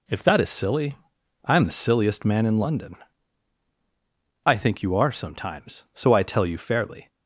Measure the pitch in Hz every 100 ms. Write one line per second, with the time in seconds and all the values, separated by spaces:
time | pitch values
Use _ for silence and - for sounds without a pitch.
0 | _ 135 - 202 - - 95 143 147 135
1 | _ _ _ _ - 160 95 - - 117
2 | 104 - 107 107 113 110 107 147 - 90
3 | - _ _ _ _ _ _ _ _ _
4 | _ _ _ _ 160 117 131 101 95 92
5 | 139 - 82 78 95 76 - - _ -
6 | 131 110 92 117 90 82 - 117 110 -
7 | - _